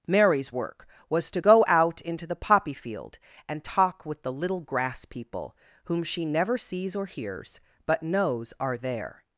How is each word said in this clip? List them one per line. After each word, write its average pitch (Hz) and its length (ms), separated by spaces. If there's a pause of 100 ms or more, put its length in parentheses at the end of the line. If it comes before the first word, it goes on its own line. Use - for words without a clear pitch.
Mary's 170 460
work - 360 (220)
was 160 220
to 180 100
go 208 320
out 165 340
into 170 240
the 165 100
poppy 185 380
field 101 460 (280)
and 151 160
talk 185 400
with 151 200
the 131 80
little 175 300
grass 127 440
people 95 500 (280)
whom 170 180
she 165 240
never 180 320
sees 185 380
or 196 100
hears, 101 540 (260)
but - 180
knows 160 560
are 131 180
there. 117 460 (140)